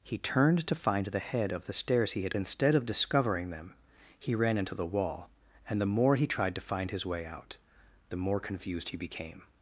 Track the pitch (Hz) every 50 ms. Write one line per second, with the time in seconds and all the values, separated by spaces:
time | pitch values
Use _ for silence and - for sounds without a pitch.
0 | _ - 110 101 - - - 131 135 156 175 170 160 - 156 - - 110 98 101
1 | 98 98 98 98 - - - 120 107 92 92 87 - - 101 - - - 127 120
2 | 110 95 - 104 92 92 - 104 95 - - - 139 143 151 147 120 117 104 -
3 | - - - 139 127 117 95 87 87 90 85 78 80 95 - - _ _ _ -
4 | - - - _ - - 117 107 113 113 110 101 95 - 92 87 87 85 95 104
5 | 95 82 73 76 87 - _ _ _ _ _ - - - 113 101 101 101 101 113
6 | 123 135 143 127 147 - - - 101 95 90 95 - - 101 92 95 90 101 92
7 | - 95 87 85 82 80 82 - - _ - - _ _ _ - - - _ _
8 | _ _ 92 90 92 95 101 101 - - 98 90 - 95 87 85 - - - 82
9 | 85 80 - - 85 80 85 - - _ _ _